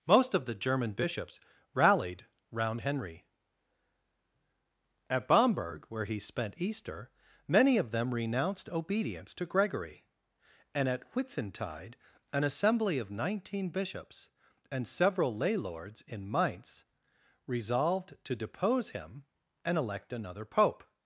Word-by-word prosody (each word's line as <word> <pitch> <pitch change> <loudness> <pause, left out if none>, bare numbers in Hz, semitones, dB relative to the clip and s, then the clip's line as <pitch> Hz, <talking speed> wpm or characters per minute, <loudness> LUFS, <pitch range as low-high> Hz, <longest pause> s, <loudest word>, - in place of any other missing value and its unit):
Most 250 +8 +8
of - - +2
the 120 -2 -4
German 120 +2 0
bishops - - -3 0.4
rallied 90 0 +5 0.2
round 115 0 -2
Henry 130 - -4 1.8
At 130 -1 0
Bamberg, 200 - +4
where 110 -1 -4
he 110 0 -3
spent 105 +1 -4
Easter, 215 +5 -5 0.4
many 260 -2 +7
of 125 - 0
them 120 +2 0
renounced 125 - -1
obedience 190 +6 -3
to 180 - -4
Gregory, 185 - 0 0.7
and 140 -2 +2
at 125 0 -3
Whitsuntide 115 - -5 0.4
an 140 0 +2
assembly 200 - +3
of 110 -6 -5
nineteen 185 - -3
bishops 190 +2 -6 0.4
and 130 -4 -3
several 180 - +3
lay 180 - +1
lords 100 - -6
in 100 -4 -9
Mainz - - -1 0.6
resolved 130 - 0
to 125 - -3
depose 195 - 0
him 140 0 -11 0.4
and 170 0 +1
elect 105 -9 -3
another 110 -3 -7
pope. 105 -1 +3
130 Hz, 125 wpm, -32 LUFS, -, 1.8 s, Most